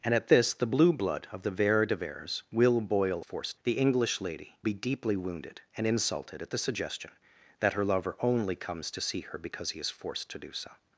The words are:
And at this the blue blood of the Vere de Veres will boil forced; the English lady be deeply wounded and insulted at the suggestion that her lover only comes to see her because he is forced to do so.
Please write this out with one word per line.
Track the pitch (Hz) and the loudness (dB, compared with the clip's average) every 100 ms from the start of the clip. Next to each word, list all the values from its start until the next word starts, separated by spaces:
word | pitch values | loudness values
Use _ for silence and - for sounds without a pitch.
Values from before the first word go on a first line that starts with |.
And | 117 | 2
at | 117 - | 0 6
this | 139 113 | 6 6
the | - | 0
blue | 117 131 175 | 0 6 6
blood | 143 95 78 - | 4 0 -2 -6
of | 101 | -6
the | 104 | -4
Vere | 95 104 107 | 2 4 4
de | 107 | 4
Veres | 95 82 71 80 - _ | 0 -4 -8 -10 -10 _
will | 113 123 120 | 4 6 4
boil | 101 101 95 87 | 2 2 2 0
forced; | - 82 - - | -4 -8 -8 -4
the | - | -2
English | 113 135 127 117 - | 2 4 4 0 -2
lady | 95 78 85 _ | -6 -8 -14 _
be | - | -4
deeply | 98 123 139 110 | -2 -4 -2 -2
wounded | 98 90 85 65 - _ - | -2 -2 -6 -10 -16 _ -2
and | 110 | 0
insulted | 113 - 76 - - | 0 0 -4 -8 -12
at | 85 | -6
the | 123 | -4
suggestion | - 107 82 - - _ _ _ - _ | -4 -4 -6 -8 -12 _ _ _ -20 _
that | 104 | 0
her | 101 | 2
lover | 101 95 90 - | 0 0 0 -2
only | 123 123 98 | 0 2 0
comes | 90 - 82 76 | -4 -6 -8 -8
to | - | -6
see | - 95 | -6 -6
her | - 80 | -8 -10
because | 82 - 85 | -8 -8 -8
he | 80 | -6
is | 73 | -8
forced | - 78 - - | -6 -8 -8 -10
to | 76 | -12
do | 71 | -10
so. | - - - _ | -12 -12 -18 _